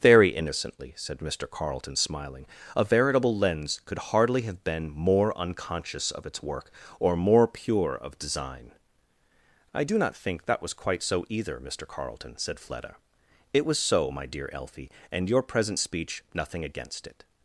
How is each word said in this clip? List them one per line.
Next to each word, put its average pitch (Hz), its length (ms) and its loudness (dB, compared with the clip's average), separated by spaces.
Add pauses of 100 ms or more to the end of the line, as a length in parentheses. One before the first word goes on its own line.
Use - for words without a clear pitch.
"Very 113 280 10
innocently," 69 640 -6
said - 260 -10
Mister 78 240 -6
Carleton 71 500 -6
smiling. 69 520 -6 (280)
"A - 80 4
veritable 120 540 4
lens 82 480 0
could - 140 -6
hardly 120 460 2
have 95 200 -10
been 80 260 -4
more 95 480 4
unconscious 85 720 -6
of - 160 -10
its - 160 -12
work 71 300 -8 (280)
or 87 180 4
more 110 300 8
pure 87 480 -2
of 69 220 -12
design." 65 540 -8 (1000)
"I 147 100 -2
do 202 140 0
not 151 180 -2
think - 300 -6
that - 160 -2
was - 100 -8
quite - 320 -4
so 90 240 -2
either, 78 320 -6
Mister 71 260 -10
Carleton," 60 520 -10
said 78 220 -6
Fleda. - 360 -12 (560)
"It 147 140 4
was 156 120 0
so, 78 320 2
my 69 200 -8
dear 69 240 -8
Elfie, 69 400 -12 (180)
and 92 180 -2
your 127 140 2
present 104 380 -2
speech - 560 -6
nothing 82 280 -6
against 71 460 -10
it. - 160 -20 (220)